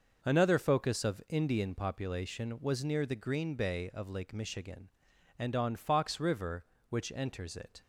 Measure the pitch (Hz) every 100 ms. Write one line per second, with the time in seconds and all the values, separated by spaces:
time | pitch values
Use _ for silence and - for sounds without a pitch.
0 | _ _ 131 147 180 165 - 135 - 117
1 | 113 95 - 156 156 113 98 90 98 -
2 | 95 90 92 - 117 117 139 127 147 151
3 | 139 123 123 139 160 131 98 87 90 -
4 | 98 95 92 104 107 - 92 90 98 _
5 | _ _ _ - 120 123 120 113 - 151
6 | 156 - 165 123 87 87 - _ _ 117
7 | - - 131 - 87 87 - -